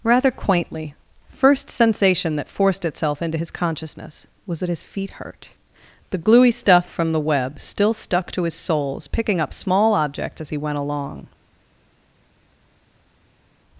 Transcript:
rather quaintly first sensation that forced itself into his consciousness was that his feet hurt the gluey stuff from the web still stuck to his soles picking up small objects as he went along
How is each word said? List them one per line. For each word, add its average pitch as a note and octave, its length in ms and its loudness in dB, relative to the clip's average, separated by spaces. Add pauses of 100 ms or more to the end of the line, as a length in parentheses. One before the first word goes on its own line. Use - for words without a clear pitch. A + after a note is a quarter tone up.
rather B3 280 4
quaintly D#3+ 640 -2 (360)
first - 380 4
sensation F#3+ 680 2
that D3 140 -6
forced G3 360 0
itself D3 360 -2
into E3 160 -2
his E3 160 -6
consciousness - 720 -6 (220)
was E3+ 140 -6
that F3 80 -2
his F3 120 -4
feet - 300 -8
hurt - 380 -16 (640)
the F#3 60 -2
gluey A#3 340 6
stuff F3+ 380 4
from E3 240 -2
the D#3+ 60 0
web C#3+ 400 -2
still G#3+ 340 -2
stuck - 380 -4
to F3+ 120 -4
his E3+ 120 -2
soles C#3+ 520 -2
picking G#3+ 320 0
up D3+ 140 -2
small G3+ 400 2
objects D3 480 -2
as D#3 100 -8
he D3+ 80 -4
went D3 200 -4
along C#3+ 500 -6 (2500)